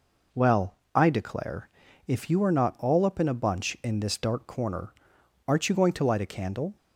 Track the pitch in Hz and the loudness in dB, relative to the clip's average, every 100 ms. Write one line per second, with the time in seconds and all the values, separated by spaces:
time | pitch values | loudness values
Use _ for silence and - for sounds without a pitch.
0 | _ _ _ 127 123 110 92 _ _ 127 | _ _ _ 2 4 4 0 _ _ 4
1 | 165 123 - - - 71 - _ - _ | 4 2 -4 -8 -6 -10 -12 _ -20 _
2 | - 127 - 175 202 156 120 - 123 165 | -4 -4 0 0 2 2 0 0 0 2
3 | 190 - 156 123 113 92 - - 117 107 | 2 0 -2 0 0 0 -4 -6 -4 -2
4 | 104 - 113 117 - - 113 87 82 _ | -2 -2 -4 -4 -6 -6 -4 -4 -10 _
5 | _ _ _ _ - 151 - 190 185 175 | _ _ _ _ -2 0 0 2 2 2
6 | 135 107 98 - 92 104 165 208 _ | 0 0 -2 -6 -6 -4 -6 -8 _